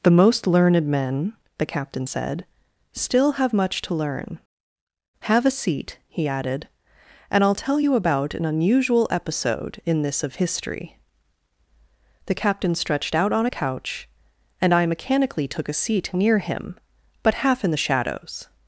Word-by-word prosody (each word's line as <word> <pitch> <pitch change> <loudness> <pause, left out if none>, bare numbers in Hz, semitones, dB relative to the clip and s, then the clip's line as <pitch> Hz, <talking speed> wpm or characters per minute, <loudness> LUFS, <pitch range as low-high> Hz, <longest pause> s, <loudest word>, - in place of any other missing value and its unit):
"The 180 - +7
most 190 +6 +6
learned 175 -3 +5
men," 140 - -1 0.2
the 155 - +1
captain 135 -3 -5
said, 140 +5 -5 0.5
"still 275 +4 +2
have 260 -3 0
much 190 -3 +1
to 175 - -4
learn. 150 -3 -5 0.8
Have 230 +4 +3
a 270 - +6
seat," 180 - -4
he 155 -4 -3
added, 135 +2 -4 0.6
"and 200 0 +4
I'll 200 0 +4
tell 280 +7 -1
you 290 -3 +3
about 145 - 0
an 165 - -4
unusual 230 +10 +3
episode 155 -9 -3
in 160 -2 +1
this 145 0 -1
of 140 -4 -5
history." 180 -1 -4 1.3
The - - 0
captain 195 -4 0
stretched 155 -3 -2
out 175 +6 +2
on 225 +1 +2
a 245 - -1
couch, 130 -2 -5 0.5
and 180 - +4
I 175 0 +4
mechanically 170 - 0
took 125 +3 -6
a - - -2
seat 200 +4 -1
near 210 +4 +3
him, - - -7 0.4
but 220 - +2
half 260 -3 +2
in 190 - +2
the 155 - 0
shadows. 130 -4 -2
175 Hz, 155 wpm, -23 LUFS, 150-220 Hz, 1.3 s, The